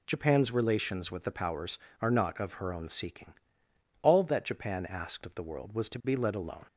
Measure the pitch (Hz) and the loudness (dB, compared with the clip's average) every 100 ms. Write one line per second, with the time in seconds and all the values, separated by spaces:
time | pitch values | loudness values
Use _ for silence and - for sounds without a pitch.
0 | - 151 147 143 123 123 113 107 - 92 | -4 0 6 6 4 2 2 2 0 -4
1 | 87 90 - - 87 78 85 - - _ | -4 -6 -6 -4 -4 -2 -6 -8 -12 _
2 | 113 120 90 - 98 - 95 85 82 - | 2 4 2 -2 -6 -4 -6 -4 -4 -4
3 | 87 - - - _ _ _ _ _ _ | -6 -10 -20 -20 _ _ _ _ _ _
4 | 147 180 170 139 - - 110 92 87 92 | 6 6 4 0 -2 -6 -2 -4 -4 -6
5 | 85 - 90 - 80 73 104 110 110 123 | -6 -8 -8 -10 -8 -8 -6 -4 -2 -2
6 | 131 131 113 101 82 78 - | -2 0 0 -2 -6 -10 -16